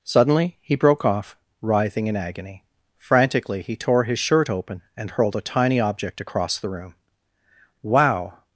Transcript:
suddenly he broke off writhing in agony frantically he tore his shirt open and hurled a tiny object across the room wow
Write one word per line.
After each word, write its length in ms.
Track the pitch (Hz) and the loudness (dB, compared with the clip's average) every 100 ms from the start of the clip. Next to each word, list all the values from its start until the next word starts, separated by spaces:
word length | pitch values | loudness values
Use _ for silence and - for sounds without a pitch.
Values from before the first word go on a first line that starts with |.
suddenly 540 | - 123 123 156 175 _ | 4 4 6 4 0 _
he 140 | - | -4
broke 300 | 139 147 147 | 2 4 4
off 300 | 123 101 - - _ _ | 0 0 -6 -18 _ _
writhing 460 | 110 104 107 113 110 | 0 0 0 -2 -4
in 80 | |
agony 500 | 104 87 87 95 95 _ _ _ _ | -4 -6 -10 -14 -18 _ _ _ _
frantically 640 | - 127 131 131 - 98 | 2 4 4 0 -2 -8
he 140 | - | -6
tore 280 | 113 - 123 | -6 0 0
his 140 | 107 120 | 0 -4
shirt 300 | - 160 151 | 0 0 0
open 320 | 95 - 90 _ - | -4 -6 -14 _ -12
and 140 | 107 | -8
hurled 240 | - 107 | 0 0
a 60 | 104 | 0
tiny 380 | - 131 127 127 | -4 0 2 2
object 400 | 107 104 92 - | 0 -4 -10 -10
across 360 | 95 104 87 - | -6 -4 -4 -6
the 120 | 104 | -8
room 260 | 92 90 - _ _ _ _ _ _ _ _ | -8 -12 -20 _ _ _ _ _ _ _ _
wow 560 | 107 127 143 95 90 - _ | 0 2 2 0 -6 -14 _